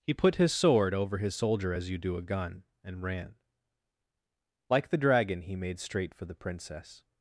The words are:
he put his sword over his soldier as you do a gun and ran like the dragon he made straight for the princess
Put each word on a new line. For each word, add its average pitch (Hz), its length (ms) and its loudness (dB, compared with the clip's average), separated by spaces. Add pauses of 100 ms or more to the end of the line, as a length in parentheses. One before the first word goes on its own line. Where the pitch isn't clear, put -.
he 151 120 -2
put 185 220 4
his 170 180 4
sword 107 400 4
over 98 260 -2
his 101 160 -2
soldier 101 380 0
as 90 180 -4
you 92 80 -2
do 87 200 -2
a 87 40 -6
gun 90 420 -6 (200)
and 92 200 -10
ran 92 320 -6 (1300)
like 131 200 2
the 165 80 0
dragon 117 460 2
he 95 120 -8
made 90 240 -6
straight 92 340 -4
for - 120 -12
the 85 100 -12
princess - 680 -12 (180)